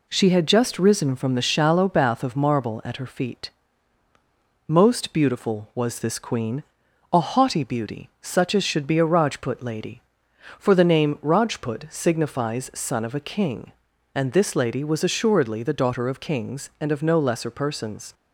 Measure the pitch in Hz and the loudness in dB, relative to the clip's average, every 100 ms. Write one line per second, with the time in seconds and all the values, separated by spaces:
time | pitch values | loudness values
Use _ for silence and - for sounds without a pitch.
0 | _ - 190 180 156 208 247 - 190 208 | _ 2 4 4 4 4 4 4 4 4
1 | 143 127 135 127 123 - 151 170 190 170 | 0 0 0 0 0 2 2 4 2 2
2 | 127 117 135 131 147 143 117 110 - - | 0 0 -4 0 2 2 -2 -8 -10 -10
3 | 127 - 123 - - _ _ _ _ _ | -12 -6 -8 -8 -16 _ _ _ _ _
4 | _ _ _ _ _ _ - 160 214 240 | _ _ _ _ _ _ 2 6 6 4
5 | - 160 139 123 - 107 107 - 120 - | -4 0 0 0 -4 -6 -8 -4 -4 -4
6 | 113 - - 120 110 131 - _ _ _ | -6 -6 -4 -4 -2 -6 -10 _ _ _
7 | _ 175 - - 262 175 131 120 107 - | _ 0 2 0 2 0 -4 -6 -6 -10
8 | - _ - 185 180 208 - 165 139 160 | -16 _ -2 0 2 0 0 -4 0 0
9 | 160 170 147 - 143 120 120 110 107 110 | 2 2 0 -2 -8 -6 -8 -10 -12 -16
10 | _ _ _ _ - - - 185 175 160 | _ _ _ _ -20 -4 2 6 6 6
11 | 151 147 147 180 226 - 127 110 156 - | 4 0 2 2 2 -2 -8 -8 -12 -2
12 | 175 160 147 - 113 117 - - - 123 | 0 0 -2 -2 -2 -4 -8 -10 -4 -4
13 | 113 139 - - 180 110 - _ _ _ | -4 -6 -6 -4 -2 -4 -12 _ _ _
14 | _ 131 135 175 208 151 120 123 147 156 | _ -4 0 0 0 0 -2 -2 -4 -2
15 | 180 - 226 202 110 107 120 143 127 131 | -2 0 2 2 0 -4 -4 0 0 0
16 | 123 135 - 139 107 131 - _ 151 143 | -4 -6 -6 -6 -4 -10 -12 _ -4 -2
17 | 156 165 135 113 117 - 143 147 110 101 | 0 2 0 -2 -8 -6 -6 -4 -10 -10
18 | - _ _ | -16 _ _